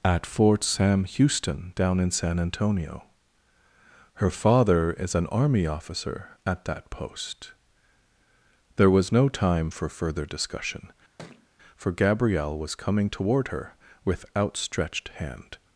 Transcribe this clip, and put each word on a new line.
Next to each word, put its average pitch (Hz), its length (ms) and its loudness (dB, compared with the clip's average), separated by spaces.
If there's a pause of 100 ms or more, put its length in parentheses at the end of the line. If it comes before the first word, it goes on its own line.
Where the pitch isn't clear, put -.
"At 87 220 2
Fort 107 380 4
Sam 98 400 2
Houston, 92 720 0
down 92 240 2
in 90 100 2
San 87 300 -2
Antonio. 87 640 -2 (1120)
Her 95 160 0
father 101 640 4
is - 200 -6
an 85 140 0
army 117 400 2
officer - 800 -8
at 92 180 -2
that - 240 -8
post." - 640 -12 (1200)
There 95 140 8
was 95 200 4
no 127 160 4
time 87 460 0
for 80 180 -8
further 78 380 -4
discussion, - 680 -10 (840)
for - 160 -4
Gabrielle 98 680 0
was 78 200 -8
coming 101 340 -2
toward 127 380 -2
her - 260 -10 (300)
with 90 200 -2 (120)
outstretched - 720 -4
hand. - 480 -12 (180)